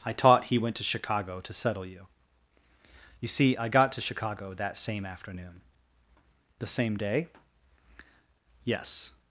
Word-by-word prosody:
I 115 -1 -4
taught 125 +1 +7
he 125 - +2
went 115 -1 -2
to - - -5
Chicago 95 -4 -2
to - - -11
settle 105 -6 -2
you. 95 +1 -17 1.1
You 115 - -6
see, 130 +1 +5
I 115 0 -3
got 130 +2 +6
to - - -5
Chicago 105 -3 -5
that 100 +2 -5
same 105 -3 -2
afternoon." 90 -1 -13 1.0
"The - - -7
same 115 -4 +1
day?" 110 +11 -2 1.3
"Yes. - - -3
105 Hz, 140 wpm, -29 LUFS, 95-120 Hz, 1.3 s, taught